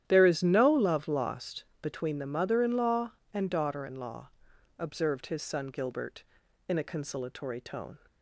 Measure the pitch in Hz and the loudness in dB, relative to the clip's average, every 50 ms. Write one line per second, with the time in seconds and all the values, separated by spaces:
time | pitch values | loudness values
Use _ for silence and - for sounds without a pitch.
0 | _ _ 190 190 185 180 170 - 180 175 180 214 247 285 311 285 214 180 160 147 | _ _ 8 10 10 8 8 4 2 4 6 6 6 6 6 4 4 2 2 0
1 | - - 147 139 123 - 117 123 - - - - - _ _ _ - 151 - - | 0 -2 0 0 0 -2 -4 -6 -12 -14 -14 -16 -18 _ _ _ -10 -8 -6 -4
2 | 165 156 147 143 139 139 143 156 180 190 226 233 240 240 240 240 240 233 233 233 | -4 -4 -4 -4 -6 -4 -2 -2 0 0 2 0 2 0 0 0 0 0 0 -2
3 | 233 226 _ _ _ _ - 202 196 185 185 165 151 147 143 143 139 135 131 131 | -2 -6 _ _ _ _ -4 -4 -2 -2 0 -2 -2 -2 -4 -6 -8 -10 -8 -8
4 | 127 120 117 117 123 - _ _ - _ - _ _ _ _ - 170 151 - - | -8 -8 -10 -12 -14 -18 _ _ -20 _ -20 _ _ _ _ -10 -10 -10 -4 -2
5 | 165 156 143 131 - - 165 151 - - - 147 135 135 131 - 131 127 123 123 | 0 0 0 -2 -6 -8 -8 -8 -6 -6 -6 -6 -6 -6 -6 -6 -6 -4 -4 -6
6 | 120 120 _ - - _ _ _ _ _ _ _ _ - 180 160 147 - - 156 | -8 -8 _ -16 -20 _ _ _ _ _ _ _ _ -4 -2 -2 -2 -4 -6 -8
7 | 143 - - 135 127 127 _ - 147 131 117 123 _ - - 123 87 64 143 - | -8 -6 -6 -6 -8 -8 _ -8 -8 -6 -8 -8 _ -10 -10 -10 -10 -10 -14 -18
8 | _ _ _ _ | _ _ _ _